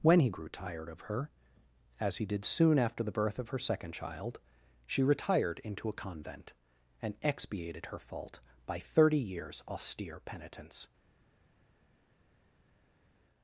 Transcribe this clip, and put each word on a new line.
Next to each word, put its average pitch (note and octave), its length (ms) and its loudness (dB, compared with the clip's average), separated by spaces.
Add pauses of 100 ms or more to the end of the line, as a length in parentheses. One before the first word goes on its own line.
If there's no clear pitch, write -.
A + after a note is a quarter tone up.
When E3+ 180 8
he B2+ 120 6
grew D#2+ 180 -8
tired E2 400 -8
of D#2 120 -12
her, B2 280 -4 (680)
as G2+ 180 2
he G#2+ 80 0
did G2+ 180 -2
soon D#3+ 360 6
after A#2 240 0
the G#2+ 80 -2
birth G#2+ 260 0
of B2 120 -6
her B2 100 -4
second E2+ 340 -2
child, E2 460 -8 (480)
she - 160 2
retired C3+ 560 2
into G#2+ 300 -6
a G#2+ 40 -4
convent, D2+ 600 -10 (500)
and G#2+ 180 -4
expiated E2+ 680 -4
her - 120 -8
fault - 400 -10 (260)
by F2 140 -4
thirty D#3 400 6
years' F2+ 480 -6
austere F2 520 -6
penitence. - 680 -8 (2500)